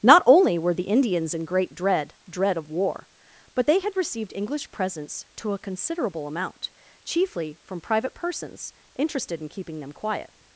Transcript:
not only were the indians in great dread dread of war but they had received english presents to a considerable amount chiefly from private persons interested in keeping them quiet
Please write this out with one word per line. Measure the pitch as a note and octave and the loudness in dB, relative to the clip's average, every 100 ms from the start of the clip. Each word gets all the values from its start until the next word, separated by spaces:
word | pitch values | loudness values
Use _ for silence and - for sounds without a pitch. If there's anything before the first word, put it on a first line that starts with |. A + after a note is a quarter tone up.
not | A3 E4+ | 10 8
only | - D#4+ D#4+ E3+ | 10 8 8 2
were | E3+ | 0
the | E3+ F#3 | -2 2
indians | A#3 A#3+ F3+ D#3+ | 2 2 0 -2
in | E3 | -4
great | D#3+ F#3 F#3 | -2 -2 -2
dread | D#3+ F#3+ F3 C#3+ _ - | -2 0 0 -2 _ -12
dread | F3 G3 E3+ | -2 0 0
of | D3+ | -4
war | D#3+ F#3+ - - _ - - - | -2 -2 -4 -14 _ -20 -20 -8
but | - B3+ | -2 2
they | F4+ | 2
had | F#4+ F#4+ | 0 -4
received | F4+ A3+ G#3+ | -4 -6 -8
english | G3 G#3 D4 - | -6 -4 -4 -8
presents | - F#3+ E3 D3 - - - | -6 -4 -4 -10 -12 -16 -8
to | G#3+ | -6
a | G3 | -6
considerable | - F#3 - E4 A#3 E3 D3 | -6 -8 -6 -4 -4 -4 -6
amount | D#3 F3+ - - - - - | -6 -6 -8 -14 -14 -20 -20
chiefly | - E4+ F#4 F3+ D#3 - | -4 -2 0 -2 -6 -10
from | - F3+ | -12 -12
private | - A3 A#3 | -2 -2 -2
persons | - F4 - D3 - - _ _ | -6 -8 -6 -12 -12 -18 _ _
interested | - D4+ C4+ - D#3+ | -4 -4 -4 -6 -8
in | D#3 | -8
keeping | - F3 D#3 | -10 -10 -10
them | C#3 | -12
quiet | - G#3+ F#3+ - _ _ | -8 -6 -6 -8 _ _